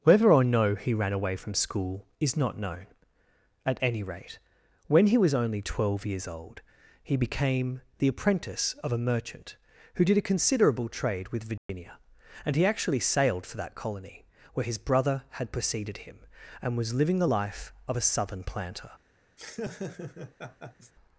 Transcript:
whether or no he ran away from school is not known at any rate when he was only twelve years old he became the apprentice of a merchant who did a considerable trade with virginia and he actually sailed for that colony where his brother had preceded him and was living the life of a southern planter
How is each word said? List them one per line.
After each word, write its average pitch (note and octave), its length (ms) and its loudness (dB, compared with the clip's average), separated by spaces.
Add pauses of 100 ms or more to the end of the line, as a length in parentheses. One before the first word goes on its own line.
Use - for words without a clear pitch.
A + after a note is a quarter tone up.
whether G#3 280 8
or C3+ 120 8
no A#2 300 4
he A2+ 220 0
ran G2+ 180 0
away G2 220 0
from G2 180 -8
school F#2+ 540 -2 (120)
is C#3 160 0
not C#3 220 0
known F#2+ 300 -6 (800)
at C3 140 0
any A#2 200 0
rate F2+ 360 -10 (480)
when F3+ 220 6
he A3+ 100 4
was E3+ 160 4
only A2+ 260 0
twelve G2+ 460 -2
years F#2+ 200 -4
old E2 360 -12 (400)
he C#3 160 -2
became B2+ 640 0 (160)
the C#3 100 2
apprentice C3+ 640 -2 (100)
of B2 120 -2
a A#2+ 100 -2
merchant - 520 -4 (400)
who F3+ 80 4
did F#3+ 120 6
a G#3 140 0
considerable E3+ 580 2
trade F#2+ 400 -2
with A2 200 -6
virginia G2 500 -10 (480)
and C#3 100 0
he E3 80 4
actually F#3 360 0
sailed A2+ 440 0
for - 140 -12
that F#2 160 -8
colony G2+ 500 -10 (300)
where B2+ 100 -2
his A2+ 140 -4
brother C3+ 540 2
had - 200 -8
preceded A2 460 -6
him - 220 -18 (420)
and A#2+ 160 -2
was A2+ 160 -2
living D#3 240 2
the F3+ 100 2
life G#2 480 -2 (140)
of A#2+ 100 -2
a A#2+ 60 -2
southern G2 420 -2
planter - 460 -8 (2250)